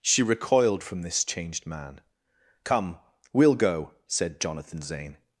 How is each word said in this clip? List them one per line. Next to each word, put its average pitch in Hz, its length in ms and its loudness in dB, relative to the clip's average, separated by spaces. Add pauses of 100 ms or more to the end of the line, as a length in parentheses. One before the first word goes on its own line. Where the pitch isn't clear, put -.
She - 200 2
recoiled 113 600 2
from 90 200 -8
this 85 200 -4
changed 82 440 -8
man. 71 340 -12 (640)
"Come, 95 340 0 (360)
we'll 147 200 6
go," 90 400 0 (140)
said - 320 -4
Jonathan 78 420 -8
Zane. 73 360 -10 (240)